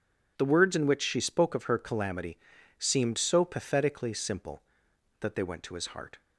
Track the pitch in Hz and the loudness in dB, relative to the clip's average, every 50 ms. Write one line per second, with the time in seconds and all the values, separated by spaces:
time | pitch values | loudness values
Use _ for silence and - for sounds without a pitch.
0 | _ _ _ _ _ _ _ - 135 135 147 170 185 190 180 160 151 143 139 - | _ _ _ _ _ _ _ -2 2 4 8 6 6 6 4 2 2 2 2 2
1 | - - - 127 - - _ - 170 160 - 123 - - 120 110 - - 123 107 | 0 -2 -2 -2 -4 0 _ 0 0 2 0 -6 0 0 -2 -2 0 -4 -4 -2
2 | 101 98 90 90 87 85 82 _ _ - - - - _ _ _ - - - 139 | -2 -4 -4 -6 -8 -10 -12 _ _ -20 -20 -20 -20 _ _ _ -4 0 0 2
3 | 123 117 113 - - - - 175 175 175 - 127 - - - 143 139 143 - - | 2 0 0 -2 -2 2 2 2 2 2 -4 -8 -6 0 0 2 2 0 -2 -2
4 | - 117 104 - - - 104 90 _ 78 73 - _ _ _ _ _ _ _ _ | -6 -6 -6 -6 -6 -6 -6 -6 _ -12 -14 -14 _ _ _ _ _ _ _ _
5 | _ _ _ _ - 107 - - 95 85 87 80 - - 90 87 - - - - | _ _ _ _ -8 -6 -4 -4 -4 -4 -6 -12 -12 -12 -10 -10 -10 -10 -10 -14
6 | - - - - _ _ _ | -14 -16 -18 -20 _ _ _